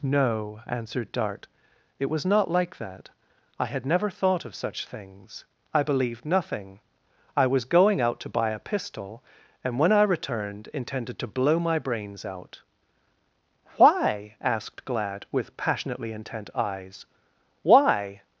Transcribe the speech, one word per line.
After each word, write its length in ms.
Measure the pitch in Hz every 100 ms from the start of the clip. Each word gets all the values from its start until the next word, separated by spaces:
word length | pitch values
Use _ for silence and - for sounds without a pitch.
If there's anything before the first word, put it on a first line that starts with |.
"No," 580 | 135 143 127 110 107 107
answered 460 | - 123 113 127 113
Dart; 340 | 123 107 101 - _ _ _ _ _
"it 80 | 135
was 180 | 151
not 240 | 170 208 185
like 280 | 175 175 -
that. 320 | 101 92 - _ _ _ _ -
I 60 |
had 200 | 120 131
never 240 | 127 175 202
thought 360 | - 190 185
of 100 | 113
such 320 | - 110 - -
things. 580 | 113 98 98 101 - - _ _
I 80 | 151
believed 420 | 143 135 127 117
nothing. 540 | 151 185 - 117 98 98 _ _ _ _ _ -
I 80 |
was 200 | 131 131
going 360 | 117 170 202 185
out 180 | 120 -
to 80 | -
buy 200 | 117 113
a 100 | 107
pistol 640 | - 208 - - 98 113 _ - _ _
and 140 | 131 123
when 140 | 165
I 100 | 208
returned 680 | 208 175 - 117 104 101 107
intended 460 | 143 120 135 117 117
to 80 | 117
blow 320 | 131 135 165
my 180 | 170 160
brains 480 | 131 117 104 98
out." 360 | 104 92 90 - _ _ _ _ _ _ _ _ _ _ _ -
"Why?" 600 | 269 370 247 107 104 -
asked 440 | 131 113 - -
Glad, 420 | - 120 104 101 -
with 240 | 135 -
passionately 560 | - - 135 135 123 113
intent 360 | 110 107 113 104
eyes; 500 | 127 107 98 95 - - _ _ _ _ _
"why?" 600 | 160 254 285 107 101 104 _ _